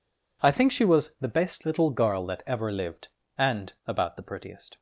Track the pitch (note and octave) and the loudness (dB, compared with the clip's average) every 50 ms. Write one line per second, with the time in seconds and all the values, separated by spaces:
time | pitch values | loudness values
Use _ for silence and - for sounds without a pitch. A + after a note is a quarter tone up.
0 | _ _ _ _ _ _ _ _ - C#3+ C#3 - B3+ C4+ - - A#3 F#3+ E3 D3+ | _ _ _ _ _ _ _ _ 2 2 4 4 2 2 4 2 4 6 6 4
1 | C3+ - _ _ C3+ A#2+ - D#3+ F3+ F3+ - - - D#3+ D#3 - E3 D#3 A#2+ B2+ | 4 -2 _ _ -8 -2 0 0 -2 -2 -4 -6 -4 -4 0 2 2 2 2 2
2 | A#2 G#2+ G2 F#2+ F#2 F#2 F#2 - - - B2+ A2 A2+ A2 G2+ G2 F#2 E2+ E2 _ | 2 2 2 -2 -2 -4 -6 -6 -4 -6 -4 -2 -2 -2 -2 -2 -4 -4 -6 _
3 | - - _ _ _ _ _ - C3+ C3+ A#2 G#2 G2 F#2 - _ _ - G#2+ G2 | -20 -20 _ _ _ _ _ -2 -2 0 0 -4 -8 -12 -16 _ _ -6 -2 -2
4 | F2+ E2+ - - G2 - G2+ F#2 - F#2+ F2+ - - - - _ | -2 -2 -4 -12 -10 -10 -10 -10 -10 -14 -14 -14 -16 -18 -18 _